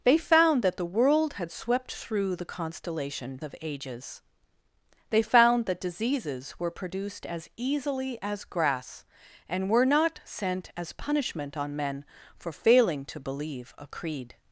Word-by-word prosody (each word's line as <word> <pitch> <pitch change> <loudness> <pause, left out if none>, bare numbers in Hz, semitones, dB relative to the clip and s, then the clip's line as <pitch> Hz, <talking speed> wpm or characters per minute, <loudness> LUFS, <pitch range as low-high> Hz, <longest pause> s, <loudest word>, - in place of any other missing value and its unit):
They 260 +5 +7
found 320 -5 +6
that 185 -2 +2
the 180 - -2
world 280 - +3
had 170 -4 -6
swept 245 +7 -2
through 200 -4 -2
the 175 - -7
constellation 150 -6 -6
of 150 -2 -8
ages. 135 -5 -8 0.9
They 220 0 +5
found 235 +1 +7
that 185 -2 -2
diseases 180 - -3
were 175 0 -2
produced 195 +3 -7
as 170 -1 -7
easily 265 -1 -2
as 205 0 -4
grass, 140 -7 -1 0.4
and 190 +3 -2
were 240 +3 +6
not 305 +4 +3
sent 185 -3 -4
as 175 -2 -6
punishment 170 - -3
on 145 0 -4
men 140 -1 -3 0.3
for 170 - -7
failing 205 - +5
to 155 - -9
believe 135 -2 -7
a 145 - -12
creed. 145 -6 -7
185 Hz, 150 wpm, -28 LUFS, 150-240 Hz, 0.9 s, They